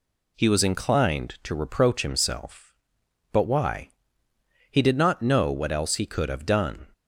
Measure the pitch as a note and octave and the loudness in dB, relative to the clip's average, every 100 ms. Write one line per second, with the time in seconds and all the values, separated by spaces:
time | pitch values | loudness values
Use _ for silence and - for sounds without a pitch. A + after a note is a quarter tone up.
0 | _ _ _ _ A2+ G2+ G2 F#2+ - C#3 | _ _ _ _ 2 4 2 0 0 2
1 | A2 D2 A#1+ - - D#2 D2+ - B2 - | 2 0 -6 -12 -8 -6 -4 2 2 2
2 | D2+ C2 - A#1+ - - _ _ _ _ | -4 -2 -4 -6 -12 -20 _ _ _ _
3 | _ _ _ G#2+ G2 C#3+ F#2 G#1 - _ | _ _ _ 0 2 0 0 -6 -12 _
4 | _ _ _ _ _ _ _ C#3 C3 C3 | _ _ _ _ _ _ _ 2 2 4
5 | E3+ E3+ A#2 C3+ D2+ C#2 D2+ D2+ D#2 - | 0 2 0 2 2 -2 -2 -2 -2 -4
6 | G#2+ - C#2+ C2 D2+ G#2+ E2 G1+ - _ | -4 -2 -4 -4 0 0 0 -8 -20 _